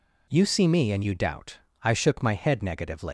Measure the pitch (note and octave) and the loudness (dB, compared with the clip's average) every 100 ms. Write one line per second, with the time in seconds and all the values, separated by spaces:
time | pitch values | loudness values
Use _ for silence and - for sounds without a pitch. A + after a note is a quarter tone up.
0 | _ _ _ C#3+ G3+ - F3 E3+ A#2 G2+ | _ _ _ 2 2 2 4 4 2 0
1 | G2+ F#2 F#2 D2 - - _ _ A2+ A2+ | -2 -2 -4 -4 -16 -20 _ _ -2 2
2 | D#3 - A#2 G#2 D#3 B2 F#2+ D#2+ D#2+ D#2+ | 2 2 -2 0 -2 -2 -4 -6 -8 -8
3 | - | -10